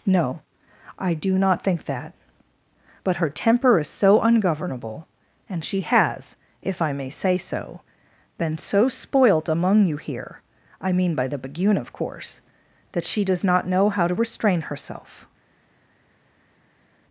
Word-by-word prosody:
"No; 170 - +1 0.6
I 185 -3 -1
do 190 +4 -1
not 190 -2 +2
think 180 -5 -1
that. - - -6 0.9
But 185 -2 0
her 165 -4 0
temper 230 - +4
is 150 - -4
so 200 +1 +5
ungovernable, 165 - 0 0.4
and 175 -5 -5
she 195 +3 -2
has, - - +1 0.3
if 190 -2 -5
I 155 -3 +1
may 135 -1 -6
say 180 +5 0
so, 185 - -8 0.6
been 160 -1 -2
so 200 +8 +2
spoilt 245 - +3
among 185 +6 +4
you 155 -5 -1
here, 155 - -9 0.4
I 190 -1 -1
mean 180 -2 +1
by 130 -2 0
the 145 +1 -5
begune, 175 +11 0
of - - -6
course, - - -8 0.5
that - - -2
she 210 -2 0
does 185 -1 0
not 180 -2 +2
know 185 +3 +3
how 190 -4 +1
to 175 +1 0
restrain 210 -5 0
herself." 145 -2 -11
180 Hz, 145 wpm, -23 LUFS, 155-195 Hz, 0.9 s, so